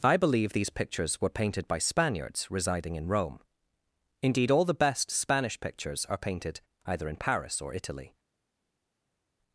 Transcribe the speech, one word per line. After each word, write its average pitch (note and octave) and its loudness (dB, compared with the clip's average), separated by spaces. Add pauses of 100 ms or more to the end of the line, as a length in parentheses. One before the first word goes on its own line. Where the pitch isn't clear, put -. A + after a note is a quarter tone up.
I C#3 6
believe B2 2
these G2+ 2
pictures - -2
were F#2+ 2
painted G2+ -2
by E2+ -2
Spaniards G2 -2
residing F2+ -2
in D#2+ -4
Rome. F2 0 (840)
Indeed B2+ 4
all D3+ 6
the F3 0
best C#3+ 0
Spanish C3+ -2
pictures - -6
are G2 -2
painted F2+ -4 (260)
either E2 -2
in D2+ -4
Paris F2+ -2
or C#2+ -8
Italy. C#2 -8 (1400)